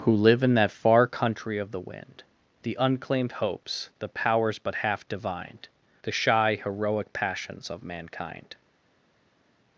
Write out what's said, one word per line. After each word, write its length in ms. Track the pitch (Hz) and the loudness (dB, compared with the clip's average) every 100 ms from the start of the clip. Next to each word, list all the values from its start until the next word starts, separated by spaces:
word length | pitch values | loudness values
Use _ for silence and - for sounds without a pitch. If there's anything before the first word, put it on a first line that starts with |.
Who 100 | - | 4
live 260 | 110 107 120 | 6 6 6
in 140 | 131 | 4
that 160 | 120 104 | 4 2
far 340 | - 113 117 | 2 6 6
country 540 | 123 - 120 107 113 104 | 6 2 -2 -2 -6 -6
of 120 | 101 | -4
the 80 | 101 | -8
wind? 440 | - 101 - - _ _ _ _ | -10 -14 -18 -20 _ _ _ _
The 120 | 117 110 | -8 -2
unclaimed 540 | 131 131 - 135 123 | 0 0 -2 -2 -2
hopes, 560 | - 104 87 - - - _ | -4 -6 -6 -10 -12 -12 _
the 80 | 104 | -10
powers 500 | - 113 113 110 107 | -4 0 2 0 -2
but 160 | 107 | -6
half 340 | - 107 101 - | -4 -4 -4 -6
divined, 600 | 98 107 90 - - - _ _ _ | -8 -6 -8 -12 -18 -20 _ _ _
The 80 | - | -6
shy, 440 | - - 113 110 104 | -2 2 4 2 0
heroic 480 | 107 101 107 107 101 | -4 -4 -2 -2 -4
passions 580 | - 101 92 - - - | -4 -4 -6 -12 -14 -12
of 140 | 85 | -12
mankind. 720 | 92 87 85 - 82 - - - _ _ _ _ _ _ _ _ _ _ _ | -12 -12 -14 -12 -12 -12 -20 -20 _ _ _ _ _ _ _ _ _ _ _